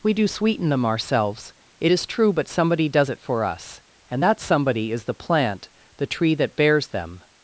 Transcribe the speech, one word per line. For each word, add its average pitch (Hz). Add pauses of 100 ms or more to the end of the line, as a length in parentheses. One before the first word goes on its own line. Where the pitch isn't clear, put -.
"We 214
do 208
sweeten 202
them 131
ourselves, 110 (260)
it -
is 175
true, 214
but 156
somebody 165
does 143
it 127
for 113
us; - (280)
and 131
that 208
somebody 123
is 117
the 120
plant, 120 (280)
the 139
tree 160
that 139
bears 151
them. 87 (200)